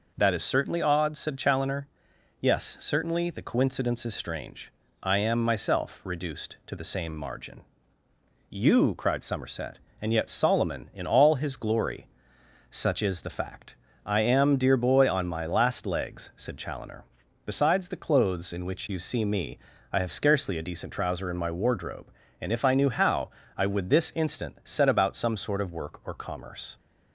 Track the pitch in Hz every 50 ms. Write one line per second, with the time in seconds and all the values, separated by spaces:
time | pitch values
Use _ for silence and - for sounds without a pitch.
0 | _ _ _ - 104 98 90 82 - - - 131 139 - 170 170 156 151 147 151
1 | 151 151 151 - - 156 139 131 - 147 135 135 135 135 139 143 139 _ _ _
2 | _ _ _ _ _ _ _ _ - 127 101 - - - - - - - 143 156
3 | 165 165 165 175 175 175 - - - - - 120 135 131 - - 123 120 120 -
4 | - 120 - - - 87 82 76 62 52 - - - - _ _ _ _ _ _
5 | - 95 98 101 104 110 117 120 117 117 117 107 - 165 147 85 - - - -
6 | - 92 90 85 92 82 73 - - - - _ _ - 104 87 80 - - 95
7 | 82 82 80 78 71 65 58 53 - - - - - _ _ _ _ _ _ _
8 | _ _ _ _ _ _ _ _ _ _ - 98 107 147 226 254 170 113 87 -
9 | - 98 78 73 - - 95 78 65 - - - 78 58 - - _ _ _ -
10 | - 113 113 110 - - - - - 165 196 151 104 82 71 65 62 - - 98
11 | 90 76 101 127 143 151 156 123 143 147 131 - 117 107 110 117 92 69 57 -
12 | - _ _ _ _ _ _ _ _ _ _ _ _ _ - - - 107 90 -
13 | 107 98 92 - - 85 - - - - - - - - - _ _ _ _ _
14 | _ 101 104 107 110 117 127 135 139 147 143 131 127 131 135 123 120 127 131 135
15 | 135 107 87 95 90 87 85 82 82 80 87 107 120 127 123 - - 101 87 80
16 | 67 53 55 - - - _ - - - 78 - - 85 71 60 55 50 50 50
17 | - _ _ _ _ _ _ _ _ - 95 - 147 156 175 196 180 - - -
18 | - - 156 135 110 95 92 85 87 - 87 87 90 90 95 - - - 98 87
19 | - - - 120 110 104 104 98 80 62 60 - - - - - _ _ - 95
20 | 92 87 - - - 147 151 131 - - 92 80 80 90 87 - - 80 - -
21 | 95 90 90 85 95 90 87 90 85 85 85 87 101 123 123 87 85 69 53 -
22 | - - - _ _ _ _ _ 87 90 110 117 - 131 131 135 139 135 110 -
23 | 196 165 95 71 65 - - - - - _ - 98 101 98 101 90 92 127 165
24 | 165 - - 165 160 147 - - - 69 - - _ - - - 143 135 120 104
25 | 98 98 - - - 117 113 104 - - 101 98 101 90 82 82 73 76 - -
26 | _ - 82 - - - 78 69 60 - - - - - - _ _ _ _ _
27 | _ _